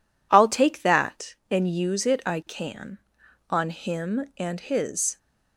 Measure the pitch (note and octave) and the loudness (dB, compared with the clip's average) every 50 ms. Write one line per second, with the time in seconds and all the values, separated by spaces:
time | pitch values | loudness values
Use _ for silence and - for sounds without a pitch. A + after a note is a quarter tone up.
0 | _ _ _ _ _ _ - - A3+ A3+ - - C4+ D4+ - - - F3+ E3+ D3+ | _ _ _ _ _ _ 8 8 8 6 4 2 2 2 2 0 0 2 2 2
1 | C#3 - - _ - - - _ _ _ G3 F#3 F#3 F3+ E3+ F3 F3+ F3+ F#3+ G3+ | 2 -2 -8 _ -18 -18 -18 _ _ _ -2 0 0 0 0 -2 -2 -2 -2 -2
2 | - A#3+ C4+ B3+ - - E3+ D#3+ D#3+ - - - F#3+ C#3 - - - - G3 - | 0 0 -2 -2 -2 -6 -6 -6 -8 -12 -12 -12 -12 -12 -12 -14 -16 -16 -16 -18
3 | _ _ _ _ _ - _ _ _ _ - E3 E3 E3 E3 - - F#3 E3+ E3 | _ _ _ _ _ -20 _ _ _ _ -4 -2 -2 -4 -8 -8 -8 -6 -6 -6
4 | E3 F3+ G#3 C4 C#4 - _ - F3+ F3 F3 F3 - - C#4 A3+ D3+ - - - | -4 -4 -4 -6 -6 -8 _ -8 -6 -6 -6 -8 -6 -4 -4 -2 -2 -4 -4 -4
5 | - - - _ _ _ _ _ _ _ _ | -6 -6 -6 _ _ _ _ _ _ _ _